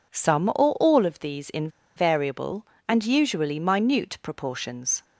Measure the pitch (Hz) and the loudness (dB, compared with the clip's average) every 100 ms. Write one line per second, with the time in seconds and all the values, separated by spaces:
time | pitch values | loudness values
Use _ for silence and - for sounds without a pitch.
0 | _ - - 151 185 - 294 - 320 294 | _ -2 0 2 0 2 2 4 4 4
1 | 180 - 151 143 143 160 156 _ _ - | 2 -4 -10 -8 -8 -6 -6 _ _ -2
2 | 170 156 139 - 135 190 _ _ - 226 | 0 2 -2 -4 -6 -8 _ _ 0 0
3 | 214 277 294 - 147 151 175 196 233 277 | 2 2 2 0 -2 -2 0 2 2 0
4 | - - - - 135 123 - 123 123 - | -2 -10 -10 -8 -8 -6 -10 -8 -6 -6
5 | _ | _